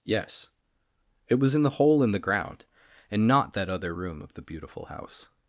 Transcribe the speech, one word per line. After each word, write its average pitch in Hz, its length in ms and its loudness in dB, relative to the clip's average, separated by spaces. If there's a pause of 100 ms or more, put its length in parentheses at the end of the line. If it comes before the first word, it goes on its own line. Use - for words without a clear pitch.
Yes. - 460 -6 (760)
It 120 80 4
was 135 200 2
in 151 80 4
the 139 80 2
hole 147 320 4
in 113 80 4
the 101 80 0
ground - 460 -4 (440)
and 107 180 2
not 135 260 2
that 95 160 -2
other 92 240 -4
room 85 300 -8
of 71 120 -18
the - 80 -14
Beautiful - 440 -14
House. - 440 -16 (180)